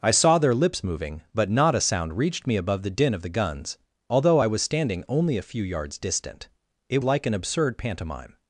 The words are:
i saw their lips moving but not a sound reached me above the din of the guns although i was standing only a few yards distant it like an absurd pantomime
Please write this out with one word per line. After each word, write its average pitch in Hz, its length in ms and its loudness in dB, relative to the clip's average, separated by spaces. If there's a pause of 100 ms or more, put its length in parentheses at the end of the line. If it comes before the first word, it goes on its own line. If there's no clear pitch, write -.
i 110 80 4
saw 165 280 6
their 135 160 4
lips 165 280 0
moving 78 380 -4 (120)
but 107 160 2
not 139 260 4
a 101 60 2
sound 82 360 -2
reached 165 300 -2
me 120 80 2
above 98 260 0
the 101 80 -4
din 123 240 0
of 92 80 -4
the 90 80 -8
guns 87 480 -4 (320)
although 151 300 4
i 117 100 4
was 107 140 0
standing 120 460 -2
only 156 280 0
a 90 60 -2
few 113 200 -6
yards 80 360 -6
distant - 500 -8 (400)
it 135 160 0
like 139 220 0
an 117 80 0
absurd 123 440 -2
pantomime 78 580 -8 (140)